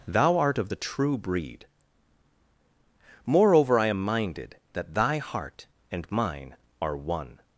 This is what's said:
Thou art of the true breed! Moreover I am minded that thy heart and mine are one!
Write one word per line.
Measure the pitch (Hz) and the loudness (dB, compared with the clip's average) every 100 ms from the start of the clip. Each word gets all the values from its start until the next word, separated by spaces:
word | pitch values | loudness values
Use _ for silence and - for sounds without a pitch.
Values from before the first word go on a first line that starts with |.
| - | -2
Thou | 95 151 175 | 2 2 2
art | 147 123 | 2 0
of | 104 | -4
the | - | -6
true | - - 139 131 | -8 -2 -2 -2
breed! | 95 90 69 58 - _ _ _ _ _ _ _ _ _ _ _ _ _ - - | -2 -2 -4 -14 -20 _ _ _ _ _ _ _ _ _ _ _ _ _ -20 -14
Moreover | - 160 214 165 131 120 | 2 4 8 6 6 4
I | 110 | 4
am | 98 | 0
minded | 98 113 101 78 57 - _ | 0 -2 -2 -6 -12 -16 _
that | 92 87 | -10 -6
thy | 85 120 151 | -2 -2 -2
heart | - 107 76 - - _ _ | -6 -8 -10 -16 -20 _ _
and | 90 82 | -10 -4
mine | 107 104 71 65 - _ _ | -4 -4 -6 -14 -20 _ _
are | 78 | -6
one! | 71 73 85 65 62 _ | -4 -6 -6 -8 -18 _